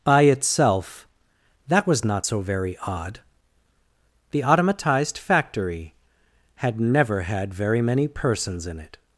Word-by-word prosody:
By 140 0 +6
itself, 140 - +2 0.6
that 200 +4 +3
was 160 - +2
not 100 -4 -1
so 110 -3 -1
very 95 -2 -4
odd - - -8 1.1
the 145 - -1
automatized 155 -3 +2
factory 90 - -1 0.6
had 120 -3 -3
never 115 -4 +2
had 95 +1 -5
very 105 +5 -1
many 125 +5 +1
persons 100 - -3
in 85 -2 -10
it. 80 0 -19
115 Hz, 125 wpm, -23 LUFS, 95-145 Hz, 1.1 s, By